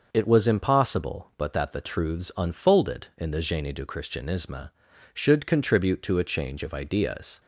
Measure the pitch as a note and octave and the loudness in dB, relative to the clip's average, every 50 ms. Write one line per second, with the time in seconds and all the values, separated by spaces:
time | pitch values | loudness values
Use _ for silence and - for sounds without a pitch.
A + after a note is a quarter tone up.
0 | _ _ - A2 G#2 G#2+ A#2 A2+ F#2+ A#2 A2 G2+ - - C#3 C#3 B2+ - - F#2 | _ _ 0 0 4 6 6 6 6 6 2 2 2 4 4 4 4 2 0 -2
1 | D2 C2 - - - _ _ - D2 D2 - - D2 - - - - - - F2 | -2 -4 -8 -8 -12 _ _ -4 -4 -2 0 -2 -2 -2 -4 -8 -8 -4 -2 -2
2 | E2 D#2+ E2 E2+ F#2 - - - F2+ F2 E2+ - - F3+ G3 F#3+ C#3 C#2 B1 - | 0 0 -2 -4 -6 -6 -4 -2 -2 -2 -4 2 4 6 6 6 4 0 -6 -10
3 | - - _ _ E2 D#2+ D2+ D#2 E2 - F2 D#2+ D2 C#2+ C#2+ C#2+ C#2 - - D#2 | -12 -20 _ _ -6 -4 -2 -2 -2 -2 -2 -2 -2 -4 -6 -8 -8 -8 -8 -10
4 | D2 - - - B1 D2+ F#2 F2+ - - C#2 C2+ C2+ - _ _ _ _ _ - | -8 -8 -8 -8 -4 -4 -4 -4 -4 -8 -10 -12 -12 -16 _ _ _ _ _ -20
5 | - _ _ - - C#3 D3+ D3+ - - E3+ D3+ C3 - A#2+ G2 F#2 F#2+ F#2 - | -20 _ _ -2 4 4 4 4 4 0 0 0 2 2 2 2 4 2 0 -2
6 | - - F#2 F2 F2 - - - D2 C2 C2+ C#2+ - - C#2+ C#2 C#2+ D2 F2+ G#2 | -2 -2 0 0 0 -2 -2 -4 -4 -6 -6 -8 -8 -8 -8 -8 -6 -4 -2 -2
7 | F#2+ B1 G1+ - - - - - _ | -2 -2 -4 -8 -10 -12 -14 -14 _